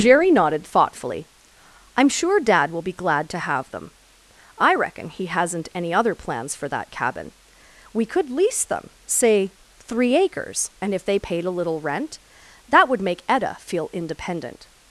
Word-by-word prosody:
Jerry 275 - +8
nodded 155 - +4
thoughtfully. - - 0 0.7
"I'm 260 +3 +6
sure 365 +8 +2
Dad 215 - +4
will 170 0 -6
be 185 - -5
glad 160 -4 -1
to - - -6
have - - -3
them. - - -13 0.7
I - - +6
reckon 375 - -3
he 190 - -8
hasn't 170 -1 -2
any 170 -1 -4
other 225 +3 +3
plans - - -6
for - - -7
that - - -6
cabin. - - -5 0.6
We 225 +1 -1
could 350 -6 -1
lease 390 - +2
them, - - -6 0.2
say 205 -6 +4 0.2
three 245 +2 0
acres, 370 +3 0
and 190 +1 -2
if 185 -1 -6
they 200 0 +1
paid 170 -3 -5
a 185 - -2
little 170 -3 -3
rent 160 - -5 0.5
that 370 - +7
would 255 -3 +1
make 175 -2 -3
Etta 260 - +1
feel 170 -4 -6
independent." 165 0 -8
195 Hz, 170 wpm, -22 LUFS, 170-260 Hz, 0.7 s, Jerry